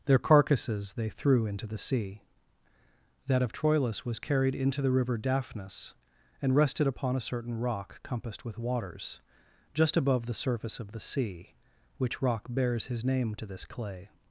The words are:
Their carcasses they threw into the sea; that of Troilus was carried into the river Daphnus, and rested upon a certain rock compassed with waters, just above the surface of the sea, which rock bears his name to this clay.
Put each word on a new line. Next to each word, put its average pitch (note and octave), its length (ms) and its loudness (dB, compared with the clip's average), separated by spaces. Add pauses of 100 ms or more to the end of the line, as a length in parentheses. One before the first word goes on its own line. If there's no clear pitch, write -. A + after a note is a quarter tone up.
Their C3+ 140 6
carcasses B2 720 4
they A2+ 160 -4
threw B2+ 360 2
into G#2 220 -6
the G#2+ 100 -6
sea; G#2+ 460 -2 (1040)
that C3 160 4
of A#2+ 100 -2
Troilus D3+ 500 2
was A#2+ 140 -2
carried C3+ 380 2
into C#3 260 0
the C3+ 80 2
river B2+ 260 2
Daphnus, A2+ 760 -4 (480)
and C3 140 2
rested D3 320 4
upon C3 280 -2
a C3 60 -2
certain A#2+ 380 -6
rock A2+ 420 -4
compassed A#2 420 -8
with A2 140 -6
waters, A2+ 640 -6 (540)
just D#3 200 2
above C3 300 2
the A#2+ 80 -4
surface A#2 460 -4
of G2+ 120 -10
the A2 80 -8
sea, G2+ 540 -4 (460)
which B2+ 220 0
rock A#2+ 280 0
bears B2 380 0
his A#2 180 -4
name B2+ 300 2
to - 100 -8
this G2 180 -8
clay. G2 460 -8 (220)